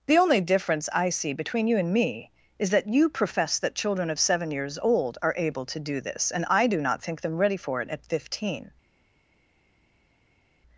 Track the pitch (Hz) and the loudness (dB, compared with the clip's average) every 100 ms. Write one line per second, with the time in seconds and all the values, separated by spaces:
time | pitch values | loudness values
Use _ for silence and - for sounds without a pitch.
0 | - 320 370 233 170 190 - 156 - - | 6 6 6 4 4 2 2 -2 0 0
1 | 180 - 160 139 151 233 220 220 170 214 | 0 -2 -4 -4 -2 0 2 2 2 2
2 | 175 113 - _ _ _ 185 208 208 247 | 0 -4 -14 _ _ _ 2 2 4 2
3 | 311 - 190 - 156 - 175 - 208 190 | 2 2 -2 0 0 0 -2 -2 -2 -2
4 | 165 151 - 175 165 143 139 143 220 220 | -2 0 2 2 0 -4 -4 -2 2 2
5 | 127 - 160 - 160 143 127 156 147 139 | 0 -2 -2 0 -2 -2 -6 -8 -4 -4
6 | - - - 175 - 190 247 180 135 117 | -6 -4 -4 -4 0 2 2 2 0 -2
7 | - 160 160 160 202 196 - 127 113 151 | -4 -6 -4 0 0 0 -4 -4 -4 -8
8 | - 156 - - 208 147 - _ _ _ | -4 -4 -4 -6 -6 -6 -12 _ _ _
9 | _ _ _ _ _ _ _ _ _ _ | _ _ _ _ _ _ _ _ _ _
10 | _ _ _ _ _ _ _ | _ _ _ _ _ _ _